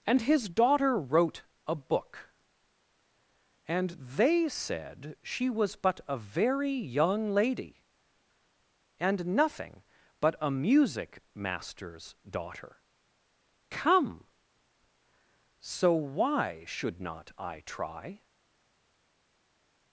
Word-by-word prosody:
And 245 +3 +4
his 275 -5 +3
daughter 260 +5 +4
wrote 160 +2 +2 0.2
a 160 - 0
book, 140 -4 -4 1.4
and 180 +2 -1
they 220 - +2
said - - -6
she 255 0 -2
was 215 -4 0
but 190 -2 0
a 140 -1 -3
very 255 - 0
young 200 - +1
lady, 215 +6 0 1.2
and 185 -1 0
nothing 290 - 0 0.4
but 155 +1 +3
a 150 -2 0
music 265 - +2
master's - - -8
daughter; - - -9 0.9
come 370 +1 +2 1.4
so 180 -2 +3
why 150 - -1
should 85 - -5
not 80 -3 -10
I - - -9
try 195 +4 -9
195 Hz, 90 wpm, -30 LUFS, 155-260 Hz, 1.4 s, And